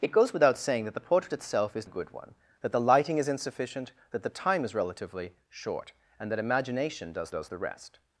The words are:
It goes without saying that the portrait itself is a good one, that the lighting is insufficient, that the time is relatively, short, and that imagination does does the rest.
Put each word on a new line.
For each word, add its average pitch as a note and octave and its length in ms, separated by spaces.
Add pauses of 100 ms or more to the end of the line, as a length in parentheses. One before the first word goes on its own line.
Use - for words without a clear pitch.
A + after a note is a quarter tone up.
It D3 100
goes A#3 220
without C#3+ 240
saying A#2 280
that A2 100
the - 120
portrait F3+ 260
itself G#2+ 420
is G#2+ 120
a F#2 100
good F2 180
one, - 220 (280)
that A#2 100
the A#2+ 80
lighting C#3+ 380
is C#3+ 100
insufficient, C3 640 (200)
that G#2+ 120
the - 60
time F#3 340
is G#2+ 100
relatively, F2+ 600 (160)
short, - 420 (260)
and G#2+ 140
that G#2+ 80
imagination B2 720
does E2 200
does D#2 220
the F#2 100
rest. - 420 (200)